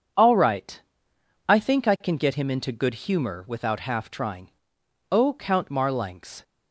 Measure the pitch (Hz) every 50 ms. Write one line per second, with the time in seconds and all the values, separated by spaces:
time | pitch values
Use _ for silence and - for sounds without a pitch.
0 | _ _ _ - 220 240 240 202 151 117 104 95 _ - - - _ _ _ _
1 | _ _ _ _ _ _ _ _ _ - 202 220 - - 269 277 - 226 202 -
2 | - - 170 143 - 139 - 147 139 135 131 131 - 143 120 110 135 127 123 -
3 | - - 196 170 135 104 87 90 95 113 120 110 - 113 110 101 - 131 123 110
4 | 104 - - - 131 107 95 90 92 _ _ _ _ _ _ _ _ _ _ _
5 | _ _ 175 214 254 285 277 285 - - 190 185 - - 143 135 131 135 135 123
6 | 104 92 90 87 - - - - _ _ _ _ _ _